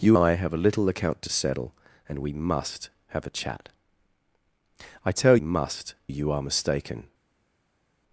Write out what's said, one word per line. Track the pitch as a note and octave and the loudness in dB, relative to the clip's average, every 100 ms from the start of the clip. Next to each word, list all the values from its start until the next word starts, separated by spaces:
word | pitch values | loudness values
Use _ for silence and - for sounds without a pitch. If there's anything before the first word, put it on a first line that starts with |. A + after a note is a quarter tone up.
You | G#2 | 8
I | G#2+ E2+ | 6 6
have | F2 F2 | 4 2
a | E2 | 2
little | G2 A2 G2 | 2 2 -2
account | F2+ E2+ - | 0 -4 -4
to | - | -6
settle | - C#2 C2+ B1 _ _ _ - | -4 -2 -4 -8 _ _ _ -12
and | C#2+ | -6
we | C#2+ | -6
must | D2 E2 D2 - - - _ _ | -4 -2 -2 -4 -14 -18 _ _
have | - | -8
a | D2 - | -8 -10
chat." | - A1 - _ _ _ _ _ _ _ _ _ _ _ - - | -10 -10 -16 _ _ _ _ _ _ _ _ _ _ _ -20 -4
"I | F#2 | -2
tell | F#2 C3 B2 | 2 6 6
must | D2+ E2+ C#2 - - - - | 4 -2 -2 -8 -14 -18 -12
you | C#2 D2 | -6 -2
are | D2 | -2
mistaken." | C#2 - - C#2 - A1+ - _ _ _ _ _ _ _ _ _ _ | -2 -4 -2 -2 -4 -12 -12 _ _ _ _ _ _ _ _ _ _